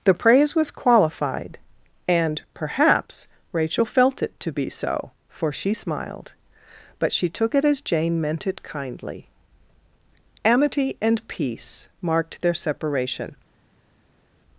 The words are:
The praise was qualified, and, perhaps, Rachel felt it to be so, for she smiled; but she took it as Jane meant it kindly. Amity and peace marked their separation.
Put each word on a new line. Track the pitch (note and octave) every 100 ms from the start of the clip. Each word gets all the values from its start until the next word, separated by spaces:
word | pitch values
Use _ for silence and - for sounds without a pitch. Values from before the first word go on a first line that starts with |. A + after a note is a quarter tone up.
The | -
praise | F3 A3+ B3+ D4
was | E4 D4+
qualified, | - B3 A#3 D#3+ - C#3 - - - _ _ _ _ -
and, | F3 D#3+ D#3 -
perhaps, | - D3+ - D4 - - - - _ _
Rachel | E3+ D#3+ -
felt | A3+ - B3+ -
it | - _
to | -
be | D3 C#3
so, | - C3+ - - _ _
for | - D#3+
she | - G3
smiled; | A3+ - D3+ - G#1 - _ _ _ _ - - _
but | E3
she | - F3
took | - A3+
it | C#4
as | D4 C#4+
Jane | - D#3+ E3 E3
meant | D3+ D#3 G3
it | F#3
kindly. | - D3 C3+ B2 - F2 - _ _ _ _ _ _ _ _ _ _ _
Amity | A3 B3 C#4+ C#4+ C4+ -
and | A3+ A3+ -
peace | - C3+ A2+ - - - _
marked | F3 D#3+ D#3+ -
their | F3
separation. | E3+ D#3+ D3 D#3 C#3+ B2+ - A2+ - _ _ _ _ _ _ _ _ _ _ _